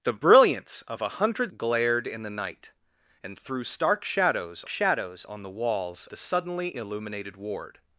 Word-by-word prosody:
The - - 0
brilliance - - +7
of - - -8
a - - -5
hundred 230 +3 +1
glared 120 +1 +1
in 110 0 -8
the 105 - -7
night 105 -1 -8 0.5
and 100 +1 -12
threw 130 -2 -6
stark 120 - 0
shadows 85 0 0
shadows 90 -1 -1
on 105 -1 -13
the 95 - -11
walls 95 -4 -4
the - - -13
suddenly 180 -2 -3
illuminated 105 -3 -8
ward. 105 +1 -9
105 Hz, 160 wpm, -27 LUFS, 100-125 Hz, 0.5 s, brilliance